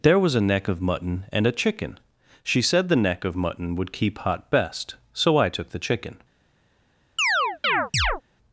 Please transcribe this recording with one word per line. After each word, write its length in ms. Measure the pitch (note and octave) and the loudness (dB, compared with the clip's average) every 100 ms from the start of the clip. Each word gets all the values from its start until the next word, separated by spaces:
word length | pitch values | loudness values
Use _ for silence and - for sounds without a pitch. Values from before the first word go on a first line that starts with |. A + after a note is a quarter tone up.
"There 140 | D#3 F#3+ | 6 6
was 160 | F3+ | 4
a 80 | B2 | 2
neck 260 | G2+ G2 G2+ | 4 2 0
of 140 | E2+ | -2
mutton 440 | F2+ F2 F2+ F2+ F#2+ | 0 -2 -2 -6 -4
and 140 | G#2+ | 2
a 60 | A2 | 2
chicken. 480 | A#2 A3 G#3+ C#2 - _ _ _ - | 2 -4 -4 -10 -10 _ _ _ -14
She 200 | - B2+ | -2 0
said 260 | A#2 F3 F#3 | 2 0 2
the 60 | |
neck 280 | D3 G2 F2 | 2 2 0
of 120 | F#2+ | -2
mutton 400 | F2 F2 - F2 | -2 -2 -4 -4
would 180 | F2 F#2 | -4 -4
keep 240 | - G#2 - | -2 -4 -2
hot 320 | G2 F2 - | -4 -4 0
best, 460 | C#3 E2+ - - - _ | 0 0 -8 -14 -16 _
so 240 | - E3+ D3+ | -2 2 2
I 120 | G2+ | 2
took 200 | - F2 | -2 -10
the 100 | F2+ | -10
chicken. 400 | - A#2 - - _ _ _ _ _ _ _ _ _ - C6+ G5 B4+ D#5 - C5 D#5 - F5 - _ _ _ | -4 -4 -4 -16 _ _ _ _ _ _ _ _ _ -4 0 0 0 -2 -2 0 0 -2 -2 -2 _ _ _